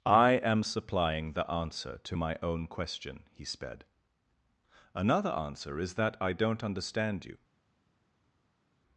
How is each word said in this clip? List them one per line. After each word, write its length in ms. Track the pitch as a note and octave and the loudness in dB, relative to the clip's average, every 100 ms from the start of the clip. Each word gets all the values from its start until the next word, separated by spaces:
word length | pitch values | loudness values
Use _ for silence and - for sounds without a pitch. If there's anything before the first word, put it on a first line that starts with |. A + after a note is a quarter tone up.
"I 260 | - G#2+ B2 | 6 8 8
am 320 | B2+ A2+ A2 | 6 4 2
supplying 680 | G#2 A2 - F#2+ E2 D#2 D#2 | 2 -4 -2 2 2 2 -2
the 160 | D#2 - | -4 -2
answer 480 | E2+ D#2+ - C2 A#1 | -2 -2 -6 -10 -10
to 100 | - | -6
my 240 | F#2 D#2+ E2 | -2 -2 -2
own 260 | F2 E2 E2 | -2 -2 -4
question," 560 | - E2+ - D2 C#2 - | -6 -6 -8 -12 -14 -20
he 100 | - | -16
sped. 400 | C#2+ - C2 A1+ - _ _ _ _ _ _ _ _ - _ | -14 -10 -12 -12 -18 _ _ _ _ _ _ _ _ -20 _
"Another 360 | - G2+ F3 G3 | 0 2 2 2
answer 480 | - D2 C#2 - D2 | -2 -4 -8 -8 -4
is 180 | F2+ G2+ | -4 0
that 200 | A2 - | -2 0
I 100 | F#2+ | -2
don't 320 | F2 A2 A2 | 2 0 0
understand 600 | A2 F#2+ - A2+ A2 G2 - | -4 -6 -4 -4 -2 -4 -8
you." 120 | - _ _ _ _ _ _ _ _ _ _ _ _ _ _ _ | -18 _ _ _ _ _ _ _ _ _ _ _ _ _ _ _